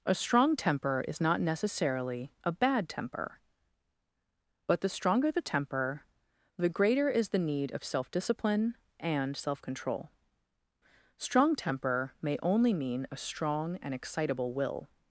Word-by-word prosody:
A 190 - +3
strong 250 - +5
temper 140 - 0
is 160 - -6
not 165 +1 +4
necessarily 140 -7 -1
a 175 - +1
bad 230 0 +2
temper. - - -7 1.3
But - - +2
the 195 - +1
stronger 240 +11 +2
the 350 - 0
temper 140 - -2 0.5
the 175 -1 +2
greater 230 - +4
is 230 -6 +2
the 200 - +2
need 145 -5 -1
of - - -7
self 130 - -3
discipline 215 +3 0 0.2
and 140 -4 -1
self 140 -1 -3
control. 130 0 -5 1.1
Strong 285 +4 +4
temper 130 - -1
may 145 -2 -1
only 220 +7 +4
mean 135 -6 -2
a 135 - -9
strong 155 +4 -2
and 140 -7 -7
excitable 130 -2 -3
will. 135 0 -3
160 Hz, 140 wpm, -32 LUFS, 135-210 Hz, 1.3 s, strong